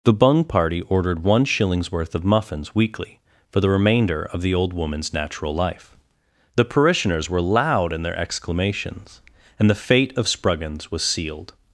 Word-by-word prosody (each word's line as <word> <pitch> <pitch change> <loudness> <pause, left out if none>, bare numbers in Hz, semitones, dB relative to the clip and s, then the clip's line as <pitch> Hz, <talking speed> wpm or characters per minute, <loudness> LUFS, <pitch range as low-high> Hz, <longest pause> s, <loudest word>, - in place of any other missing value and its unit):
The 120 - +6
Bung 135 +9 +5
party 85 - 0
ordered 90 -3 0
one 110 +7 +4
shilling's 90 -9 0
worth 80 -3 -5
of 85 - -4
muffins 105 -8 0
weekly 110 0 -2 0.3
for - - +1
the 100 - +3
remainder 100 -3 +3
of 85 - -8
the 95 +1 -1
old 90 0 0
woman's 75 -3 -5
natural 75 -1 -5
life; 90 +2 -4 0.6
the 120 - +5
parishioners 145 - +2
were 90 -1 0
loud 90 -3 +2
in 80 0 -5
their 85 +1 -4
exclamations; 95 +4 -4 0.4
and 105 0 +5
the 105 - +3
fate 130 +3 +2
of 120 - 0
Spruggins 80 -6 -2
was - - -4
sealed. 80 -3 -3
90 Hz, 170 wpm, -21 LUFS, 85-110 Hz, 0.6 s, The